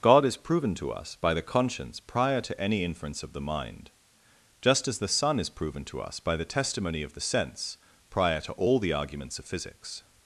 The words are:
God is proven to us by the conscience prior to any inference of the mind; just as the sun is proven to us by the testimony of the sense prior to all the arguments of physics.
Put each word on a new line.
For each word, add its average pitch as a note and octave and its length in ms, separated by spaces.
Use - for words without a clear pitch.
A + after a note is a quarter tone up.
God C#3 240
is B2 100
proven D3 400
to C#2 160
us - 240
by E2 200
the D#2+ 80
conscience B2 560
prior B2+ 420
to - 180
any G2+ 240
inference D#2+ 380
of C#2 120
the C#2+ 80
mind; C#2 500
just C3 280
as A#2+ 100
the G2+ 100
sun C#3+ 320
is E2 120
proven D2 340
to C2 160
us G1+ 180
by E2 160
the D#2+ 80
testimony F2 600
of C#2+ 100
the - 80
sense - 560
prior E2+ 320
to - 120
all A#2+ 260
the F2+ 140
arguments C#2+ 440
of - 80
physics. - 560